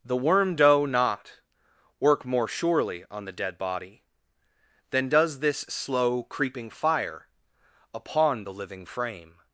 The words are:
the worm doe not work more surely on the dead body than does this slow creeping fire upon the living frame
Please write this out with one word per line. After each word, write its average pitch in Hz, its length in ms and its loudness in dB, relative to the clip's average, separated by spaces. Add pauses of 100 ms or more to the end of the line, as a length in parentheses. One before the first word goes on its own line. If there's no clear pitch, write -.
the 123 140 0
worm 180 380 2
doe 147 300 6
not 123 560 -2 (580)
work 143 260 4
more 123 220 0
surely 117 640 -2
on 104 140 -8
the 95 60 -10
dead 92 260 -6
body 92 460 -6 (840)
than 131 200 0
does 151 300 2
this 143 200 0
slow 123 640 -2
creeping 127 480 -6
fire 117 560 -2 (680)
upon 131 520 0
the 98 100 -10
living 95 320 -10
frame 92 540 -8 (140)